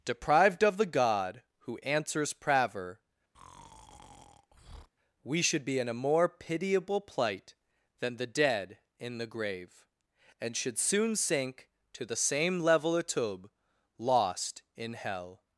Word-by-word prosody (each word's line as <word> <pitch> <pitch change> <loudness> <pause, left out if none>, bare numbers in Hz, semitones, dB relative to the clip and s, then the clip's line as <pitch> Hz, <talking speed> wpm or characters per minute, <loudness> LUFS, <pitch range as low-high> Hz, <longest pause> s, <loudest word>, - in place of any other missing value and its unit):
Deprived 175 - +4
of 210 -2 +5
the 220 - +3
God 115 - 0 0.2
who - - -10
answers 150 +1 -1
praver, 130 - 0 2.2
we 155 +8 -2
should 160 -4 +3
be 135 -1 -1
in 120 -1 -2
a 115 - -4
more 155 +8 +3
pitiable 190 +3 -2
plight 200 - -4 0.5
than 120 -1 -4
the 125 +1 -5
dead 110 -6 0 0.2
in 120 0 -10
the 115 - -6
grave, 100 -6 -8 0.5
and 115 0 -5
should 125 -4 -3
soon 215 +3 +3
sink 135 -9 -1 0.2
to - - -9
the - - -7
same 170 +5 +2
level 165 0 +4
of 170 0 -2
tub 95 - -3 0.5
lost - - 0
in 115 0 -9
hell. 90 -4 -9
140 Hz, 130 wpm, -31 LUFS, 115-170 Hz, 2.2 s, of